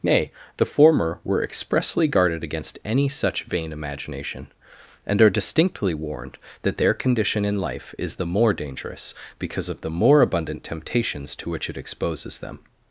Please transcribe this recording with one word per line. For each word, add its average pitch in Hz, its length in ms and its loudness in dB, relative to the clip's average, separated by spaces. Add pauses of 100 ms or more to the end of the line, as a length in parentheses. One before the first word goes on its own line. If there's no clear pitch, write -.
Nay, 123 280 2 (260)
the 110 80 4
former 131 580 4
were 92 200 2
expressly - 640 0
guarded 87 360 2
against 78 400 -6
any 131 240 0
such - 380 -2
vain 82 260 -4
imagination; 73 760 -8 (580)
and 104 160 2
are 110 80 10
distinctly 104 640 0
warned, 76 440 -6 (260)
that 98 140 0
their - 160 4
condition 113 520 0
in 104 120 0
life 73 400 -6
is 85 180 -4
the 90 100 -2
more 101 280 2
dangerous, - 600 -6 (240)
because 82 320 -4
of 87 120 -6
the 82 80 -6
more 113 320 6
abundant 82 420 0
temptations 80 720 -4
to - 140 -8
which 80 200 -4
it 73 80 -10
exposes - 640 -4
them. - 200 -10 (320)